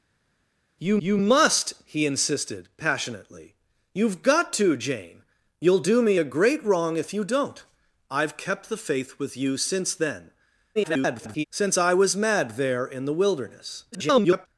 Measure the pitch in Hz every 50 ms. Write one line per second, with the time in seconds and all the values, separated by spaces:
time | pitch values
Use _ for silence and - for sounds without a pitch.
0 | _ _ _ _ _ _ _ _ _ _ _ _ _ _ _ _ 151 185 214 208
1 | 156 185 208 202 196 208 254 294 320 262 - - - - - _ _ _ - 151
2 | 151 143 139 123 - - 151 127 - - 107 95 85 _ _ - 151 160 139 120
3 | - 127 117 92 - _ - 85 78 82 _ _ _ _ _ _ _ _ _ 180
4 | 220 233 185 160 - 185 190 220 226 226 - - 208 185 147 120 113 135 131 110
5 | 90 85 92 98 _ _ _ _ _ _ _ _ 147 175 185 190 - 185 226 247
6 | 233 214 196 180 160 131 120 147 190 247 302 - - 208 196 170 165 165 165 160
7 | 147 - - 208 208 175 240 285 269 - - - - _ _ _ _ _ _ _
8 | _ _ 135 143 156 151 - - - 180 - - - - 220 - - - 147 131
9 | 123 - - _ 143 120 - 120 135 135 135 131 - - 190 190 180 - - -
10 | 160 147 117 90 85 - _ _ _ _ _ _ _ _ _ 214 202 156 160 139
11 | 135 147 127 110 - 110 104 151 151 _ - - 202 196 - 185 175 175 180 185
12 | 196 185 180 196 214 220 214 185 147 117 107 123 139 131 127 123 131 127 135 131
13 | 131 143 151 165 196 202 185 143 113 98 - - - - - - - _ - 185
14 | - 147 285 247 202 175 180 - - _ _